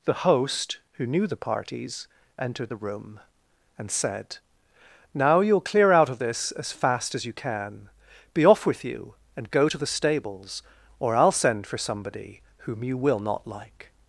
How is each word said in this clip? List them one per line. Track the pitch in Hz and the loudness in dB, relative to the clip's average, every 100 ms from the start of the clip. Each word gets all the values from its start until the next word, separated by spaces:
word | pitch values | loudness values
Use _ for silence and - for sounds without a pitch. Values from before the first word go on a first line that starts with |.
The | - | -2
host, | 131 180 139 139 - - - _ | 0 4 4 2 -4 -8 -12 _
who | - | -8
knew | 120 156 202 | -2 0 -2
the | |
parties, | 110 - 110 - 120 123 - - _ _ - | -4 -4 -4 -6 -10 -10 -12 -16 _ _ -8
entered | 127 120 117 | -8 -6 -8
the | 110 | -8
room, | 104 104 104 107 _ _ _ _ _ - | -8 -8 -12 -20 _ _ _ _ _ -14
and | 107 | -8
said | - 123 101 - - _ _ _ _ - _ _ | -4 -4 -6 -10 -18 _ _ _ _ -20 _ _
"Now | 147 135 170 | 0 4 4
you'll | 208 196 | 4 2
clear | - 208 202 | 2 4 6
out | 170 143 | 8 6
of | 123 | 0
this | 120 117 - | -4 -4 -6
as | - 143 | -8 -10
fast | - 135 123 - | -2 0 0 -4
as | 131 | -8
you | 120 | -8
can; | - 139 107 101 104 101 _ _ - _ | -10 -6 -6 -8 -12 -20 _ _ -20 _
be | - | 4
off | 160 214 - | 6 6 4
with | - | -4
you, | - - - _ _ | -8 -10 -14 _ _
and | - 117 | -14 -2
go | 143 151 | 2 2
to | 143 | 0
the | 147 | -6
stables, | - 151 151 107 95 98 - _ _ _ _ | -2 0 -2 -4 -14 -14 -14 _ _ _ _
or | 120 | 0
I'll | 113 170 | 4 4
send | - 131 107 98 | 4 0 0 -6
for | 117 | -8
somebody | - 104 101 107 101 101 _ _ | -6 -6 -8 -12 -16 -20 _ _
whom | - 107 | -10 -8
you | 123 131 | -6 0
will | 139 110 | 0 0
not | 107 - - | -2 -4 -8
like." | 104 104 _ - _ | -14 -16 _ -20 _